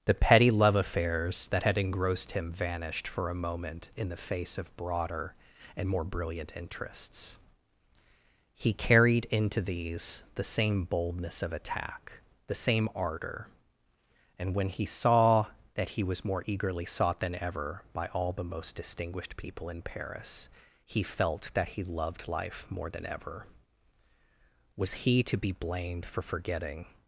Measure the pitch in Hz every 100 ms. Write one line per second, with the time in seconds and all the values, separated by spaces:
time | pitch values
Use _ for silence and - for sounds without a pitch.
0 | - 101 - 113 120 107 107 101 95 -
1 | 85 82 85 - - 92 107 101 95 92
2 | 92 92 - 98 85 85 87 87 80 -
3 | - - 87 87 85 87 85 82 - -
4 | 98 85 - 92 87 - 95 - 87 85
5 | 85 80 80 - - - - - 95 92
6 | 82 85 82 82 - 85 85 - - -
7 | - - - - - _ _ _ _ _
8 | _ _ _ _ _ _ 117 104 - 117
9 | 117 117 - 107 107 - 95 87 82 85
10 | - - - - - - 107 101 87 87
11 | 85 87 85 - 82 78 - - - -
12 | - - _ _ - 127 - 110 110 -
13 | 87 80 85 78 - - _ _ _ _
14 | _ _ _ - 92 95 95 - 104 -
15 | 120 117 113 110 107 - - - 92 -
16 | 95 92 101 92 95 98 98 87 87 -
17 | 92 85 90 87 87 82 73 92 - 82
18 | 87 92 90 90 87 85 - - - -
19 | 85 87 - - 87 - 85 85 - -
20 | - - - - - - - _ - 110
21 | 92 - 90 78 - - 90 - 92 82
22 | 80 82 - 82 90 - - 92 82 85
23 | 85 80 - - - - _ _ _ _
24 | _ _ _ _ _ _ _ - 95 -
25 | 131 123 120 95 101 90 82 90 87 87
26 | - - - 82 85 85 82 76 87 -